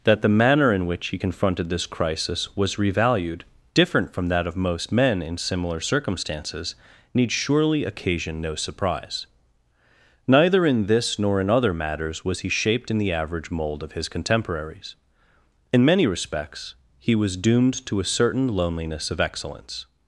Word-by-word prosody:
That 110 -1 +5
the 110 - +4
manner 125 +7 +6
in 90 -3 -1
which 85 0 -4
he 95 - -6
confronted 90 -1 -2
this 90 0 -2
crisis 80 -2 -3
was 100 -1 0
revalued 100 -4 +1 0.3
different - - +3
from 90 -2 -3
that 85 0 +1
of 85 - -6
most 90 -1 -3
men 120 -5 +3
in 85 +2 -7
similar 85 -2 -3
circumstances 75 -1 -3 0.4
need 125 -2 +2
surely 150 +1 +2
occasion 80 -3 -4
no 80 -1 -5
surprise. 75 - -4 1.0
Neither 175 +8 +6
in 120 -10 +3
this 115 +2 +2
nor 100 -1 +1
in 95 +1 -1
other 120 -5 +3
matters 80 0 -5
was 90 0 -3
he 95 - -5
shaped 110 +6 +1
in 110 - 0
the 100 -3 0
average 80 0 -4
mold 75 -3 -5
of 80 - -11
his 80 -2 -5
contemporaries. 85 -4 -3 0.8
In 125 0 +6
many 180 +7 +6
respects 85 -7 -5 0.2
he 115 - +2
was 105 -4 0
doomed 125 +6 +3
to 105 - -2
a 95 - -1
certain 120 +7 +2
loneliness 85 -7 -3
of - - -6
excellence. - - -5
95 Hz, 160 wpm, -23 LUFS, 85-115 Hz, 1.0 s, manner